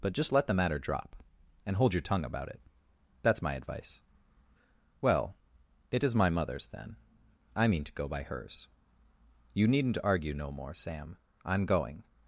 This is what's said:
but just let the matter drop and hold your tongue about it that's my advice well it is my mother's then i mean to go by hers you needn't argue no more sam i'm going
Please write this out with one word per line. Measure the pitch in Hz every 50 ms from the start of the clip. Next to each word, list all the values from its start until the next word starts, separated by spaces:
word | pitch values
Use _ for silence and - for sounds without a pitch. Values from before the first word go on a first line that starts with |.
but | - 101 90
just | 139 156 -
let | 135 139 139
the | - 101
matter | 92 90 85 76 71
drop | - - 73 - - - - - - _ - - - - _ - _
and | 101 95
hold | 95 131 - 87
your | 87
tongue | - - 101 92 73
about | 60 - 67 71 -
it | - - - - _ _ _ _ _ _ _ _ _ _
that's | - 117 110 -
my | - 78 67
advice | 65 - - - - - - - - _ _ _ _ _ _ _ _ _ _ _ _ _ _ _ _ _ _ _ _
well | - 131 92 71 53 - - _ _ _ _ - _ _ _ _ _ _
it | - 123 143
is | 135 117
my | 113 98 90
mother's | 82 85 76 - 65 69 -
then | - - - - - 113 - - _ _ _ - - _ _ _ _ -
i | 107 113
mean | 113 95 78 73
to | - -
go | - 73
by | 71 73 71 71
hers | - 71 64 50 - - - - _ _ _ _ _ _ _ _ _ _ _ - - _ _ _ _ -
you | 101 107
needn't | 113 131 143 135 127 110 - -
argue | 101 95 90 76 76 71
no | 73 73 71
more | 69 69 67 67 73
sam | - - - 80 76 73 78 82 _ _ _ _ _ _
i'm | - 95 98 98
going | 85 98 85 65 62 76 - - _ _ _ _